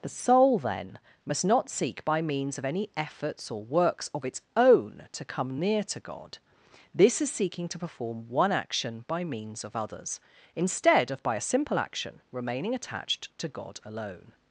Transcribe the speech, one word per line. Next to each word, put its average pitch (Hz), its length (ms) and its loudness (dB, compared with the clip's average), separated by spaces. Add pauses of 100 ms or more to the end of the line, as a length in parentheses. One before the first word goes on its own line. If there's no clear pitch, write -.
The 156 80 -8
soul, 254 480 6
then, 95 400 -4 (280)
must 147 200 -2
not 226 240 4
seek - 340 -4
by 156 180 0
means 139 360 -2
of 131 80 -6
any 139 320 -2
efforts - 540 -6
or 107 120 -6
works 156 500 0
of 127 120 -4
its - 160 -6 (140)
own 220 560 6
to - 120 -12
come 131 380 -4
near 208 240 0
to - 160 -8
God; - 380 -12 (560)
this 196 260 6
is 294 100 0
seeking 175 380 -2
to 170 100 -8
perform 117 520 -8
one 165 220 2
action 120 560 -4
by 170 160 -4
means 110 400 -8
of 107 120 -10
others, - 440 -6 (360)
instead 185 560 2
of 131 100 -6
by 120 140 0
a 104 60 -2
simple 156 400 0
action - 420 -6 (100)
remaining 127 440 -4
attached - 640 -8
to 165 100 -6
God 101 360 -10
alone. 110 480 -10 (180)